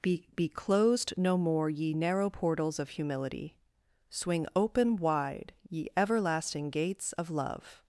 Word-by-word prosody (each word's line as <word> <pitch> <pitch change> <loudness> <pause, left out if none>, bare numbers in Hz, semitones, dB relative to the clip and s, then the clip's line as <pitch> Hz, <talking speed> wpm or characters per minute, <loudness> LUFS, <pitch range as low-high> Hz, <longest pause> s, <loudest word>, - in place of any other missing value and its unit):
Be 175 -2 0
be 170 -2 0
closed 225 +7 +3
no 185 0 +3
more, 160 -3 +2
ye 155 +1 -2
narrow 185 +5 +1
portals 160 -4 -1
of 145 - -5
Humility! 135 -4 -5 0.5
Swing 170 -3 -1
open 230 +4 +4
wide, 155 -6 -1 0.2
ye 160 -5 -6
everlasting 165 -7 +1
gates 170 +7 -2
of 170 -1 -5
Love! 145 -4 -5
165 Hz, 135 wpm, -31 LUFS, 155-190 Hz, 0.5 s, open